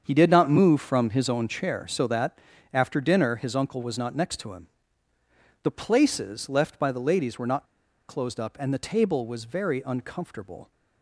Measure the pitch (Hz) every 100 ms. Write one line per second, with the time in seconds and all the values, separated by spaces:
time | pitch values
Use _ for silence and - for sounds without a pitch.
0 | - 151 170 170 147 147 190 147 - 131
1 | 117 123 127 120 117 - 185 113 - -
2 | 123 113 139 _ _ - _ 135 127 151
3 | 131 190 127 117 127 131 135 127 120 117
4 | 120 131 180 - - 90 - _ _ _
5 | _ _ _ _ _ _ 151 - - 233
6 | 294 - 98 110 - 139 151 _ 143 123
7 | 131 185 127 - 123 135 _ _ _ _
8 | - - 123 113 110 - 135 135 - 214
9 | 214 147 113 120 113 175 196 131 135 123
10 | - - 170 - 95 87 - _ _ _